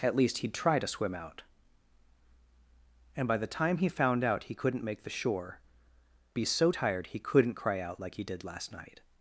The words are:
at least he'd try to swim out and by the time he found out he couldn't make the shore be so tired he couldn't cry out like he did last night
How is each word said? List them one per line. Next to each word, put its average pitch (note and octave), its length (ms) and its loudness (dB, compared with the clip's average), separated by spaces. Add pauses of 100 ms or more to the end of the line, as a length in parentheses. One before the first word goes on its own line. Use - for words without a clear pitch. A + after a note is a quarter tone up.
at A#2 140 0
least B2+ 240 4
he'd A#2 140 -4
try D#3 260 2
to - 80 -4
swim F#2+ 260 -4
out E2 300 -12 (1700)
and C3+ 120 -2
by A2+ 100 4
the G#2+ 100 0
time E3+ 300 0
he F3+ 120 2
found B2+ 340 4
out A2+ 220 2
he A2+ 100 -8
couldn't B2+ 280 0
make G#2+ 200 -6
the - 60 -10
shore F#2 520 -2 (720)
be A#2 100 0
so E3 280 4
tired G2 380 -2
he - 120 -8
couldn't A#2+ 340 4
cry G2 260 -2
out F2+ 200 -6
like F#2 160 -8
he G#2 80 -6
did F2+ 200 -6
last F2 280 -10
night - 300 -16 (200)